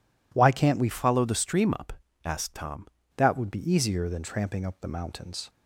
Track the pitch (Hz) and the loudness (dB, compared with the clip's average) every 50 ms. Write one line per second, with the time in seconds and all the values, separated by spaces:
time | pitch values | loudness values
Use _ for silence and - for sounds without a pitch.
0 | _ _ _ _ _ _ _ 123 123 135 135 - 147 147 131 113 123 110 - - | _ _ _ _ _ _ _ 6 6 6 6 6 2 2 4 4 0 0 -2 0
1 | - 127 123 127 123 117 110 - - - - 180 220 196 - - - - - - | 2 2 4 4 2 2 0 -2 -2 0 0 2 2 2 0 -2 -6 -12 -14 -16
2 | _ _ _ _ _ 82 80 - - - _ - 82 76 71 73 101 - _ _ | _ _ _ _ _ -6 -4 -4 -6 -10 _ -10 -10 -10 -10 -12 -14 -20 _ _
3 | _ _ _ - 135 127 - 131 117 101 - 101 - 170 180 170 127 110 95 87 | _ _ _ 2 2 2 4 2 -6 -6 -6 -6 -2 2 2 2 2 2 0 0
4 | 87 87 87 82 82 - - 104 104 98 - 95 92 95 92 _ - 85 80 85 | -2 -2 -4 -6 -6 -6 -4 -4 -2 -2 -2 -4 -4 -6 -6 _ -10 -8 -6 -6
5 | 87 80 - - - 90 85 - - - _ _ _ | -8 -8 -10 -12 -14 -12 -12 -12 -12 -14 _ _ _